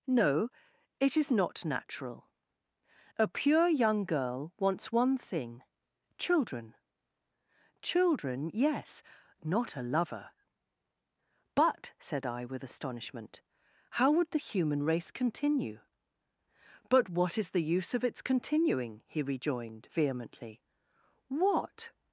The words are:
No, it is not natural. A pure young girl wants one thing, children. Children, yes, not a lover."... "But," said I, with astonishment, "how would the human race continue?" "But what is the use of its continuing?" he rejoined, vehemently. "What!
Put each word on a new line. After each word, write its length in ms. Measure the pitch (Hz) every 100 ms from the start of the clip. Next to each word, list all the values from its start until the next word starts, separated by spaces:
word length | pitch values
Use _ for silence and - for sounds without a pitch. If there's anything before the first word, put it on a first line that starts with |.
| -
No, 420 | 254 165 143 226 _ _ _ _ _
it 160 | 269
is 160 | 311 294
not 320 | 220 180 -
natural. 640 | 165 135 - - 127 120 _ _ _ _ _ _ _ _ - -
A 80 | 214
pure 420 | - 285 311 349
young 360 | 294 220 214
girl 500 | 190 151 127 127 156 _
wants 340 | 196 190 -
one 240 | 226 254 269
thing, 460 | - 170 120 120 _ _ _ _ _ -
children. 580 | - 349 240 123 113 _ _ _ _ _ _ _ _ _ _ _
Children, 680 | - 349 370 294 135 127 156
yes, 500 | 208 285 233 - - - - _ _
not 320 | 156 196 240
a 80 | 147
lover."... 480 | 123 147 170 107 - _ _ _ _ _ _ _ _ _ _ _ _ -
"But," 340 | 320 - - _
said 260 | - 143
I, 200 | 127 120
with 180 | 123 131
astonishment, 800 | 127 - 139 120 - 120 110 - _ _ _ _ _ -
"how 140 | 262
would 180 | 311 339
the 160 | 294 -
human 380 | 196 156 143
race 260 | 147 165 -
continue?" 720 | - 254 - 294 294 123 107 _ _ _ _ _ _ _ _ - - _
"But 200 | 254 208
what 280 | 175 180 220
is 140 | 202
the 160 | 180 156
use 280 | 175 175
of 100 | 240
its 180 | 240 -
continuing?" 800 | - 262 - 302 330 131 120 107
he 180 | _ 156
rejoined, 680 | 135 131 151 123 117 110 -
vehemently. 720 | - 147 123 117 - 113 107 _ _ _ _ _ _ _
"What! 640 | 277 381 349 - - - _ _